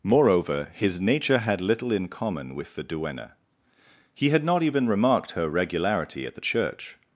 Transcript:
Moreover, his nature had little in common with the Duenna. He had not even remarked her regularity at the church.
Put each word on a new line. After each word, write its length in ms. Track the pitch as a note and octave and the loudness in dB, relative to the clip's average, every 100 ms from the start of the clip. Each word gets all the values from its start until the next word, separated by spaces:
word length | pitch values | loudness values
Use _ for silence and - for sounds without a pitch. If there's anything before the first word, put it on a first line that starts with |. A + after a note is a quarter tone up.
Moreover, 640 | F#2+ C3+ B2+ F2+ E2 D2 D2 | 4 4 6 4 2 -4 -4
his 260 | - G2+ F2 | -2 -2 0
nature 400 | G2 D3 D3 C3 | 0 0 2 2
had 220 | A2 F#2+ | 2 0
little 300 | F#2 A#2 B2 | 0 0 0
in 160 | G#2 F2+ | -2 -4
common 480 | - A2+ D#2+ C2 | -6 -6 -6 -8
with 200 | C2+ - | -10 -10
the 80 | - | -12
Duenna. 480 | C#2+ D#2+ D#2 B1+ A1+ _ _ _ _ _ _ _ _ | -8 -6 -6 -8 -14 _ _ _ _ _ _ _ _
He 160 | - C#3+ | -2 2
had 140 | D#3 | 2
not 200 | D#3 F3 | 2 2
even 240 | D#3+ C#3 A#2+ | 2 2 2
remarked 440 | G2+ B2+ A#2 - | 2 4 2 0
her 160 | F2+ D#2+ | -4 0
regularity 800 | E2 F2+ E2+ F#2 G2+ D#2 C#2+ | 0 0 -2 0 -2 -4 -8
at 100 | B1+ | -10
the 60 | - | -6
church. 560 | - A2+ E2 - - - _ | -4 -2 -2 -6 -18 -20 _